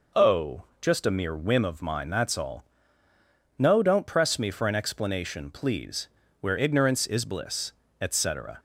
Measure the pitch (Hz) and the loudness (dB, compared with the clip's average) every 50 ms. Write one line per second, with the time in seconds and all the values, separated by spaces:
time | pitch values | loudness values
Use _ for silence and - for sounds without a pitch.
0 | _ _ _ - 202 110 98 85 78 73 64 - - _ _ _ - 170 170 - | _ _ _ 6 6 6 6 4 0 -4 -8 -12 -16 _ _ _ 0 0 0 2
1 | - 113 95 92 90 80 80 78 78 101 123 127 107 90 82 76 85 80 78 73 | 0 0 0 0 -2 -2 -4 -4 0 2 2 2 2 0 -4 -6 -6 -4 -4 -4
2 | 71 78 92 110 120 - - 92 73 65 65 78 - _ _ _ _ _ _ _ | -4 -4 -2 -2 -2 -2 -4 -6 -6 -8 -8 -12 -16 _ _ _ _ _ _ _
3 | _ _ _ _ _ _ _ _ _ _ _ - 127 156 202 226 214 185 190 202 | _ _ _ _ _ _ _ _ _ _ _ 2 4 4 6 6 6 4 4 4
4 | - - - 165 160 - - - 113 101 92 - 113 107 107 104 - - - - | 2 0 0 2 2 2 0 0 -2 -4 -2 0 -2 0 0 0 -2 -4 -6 -4
5 | 107 98 98 92 87 - - 87 71 71 - - - 139 113 76 57 50 - - | -2 -2 -2 -2 -4 -6 -8 -10 -10 -12 -12 -4 -2 -2 -2 -2 -6 -8 -8 -10
6 | - _ _ _ _ _ _ _ - 98 95 87 131 151 147 143 135 131 131 - | -10 _ _ _ _ _ _ _ -2 -2 0 2 2 2 4 4 4 4 2 0
7 | - - 104 117 117 104 95 82 - - - - - - _ _ _ _ _ _ | -2 -2 -2 -4 -2 -4 -6 -6 -6 -6 -8 -8 -8 -8 _ _ _ _ _ _
8 | 98 92 - - - 82 76 67 55 53 55 - | -6 -4 -2 -2 -2 -2 -2 -4 -8 -12 -14 -14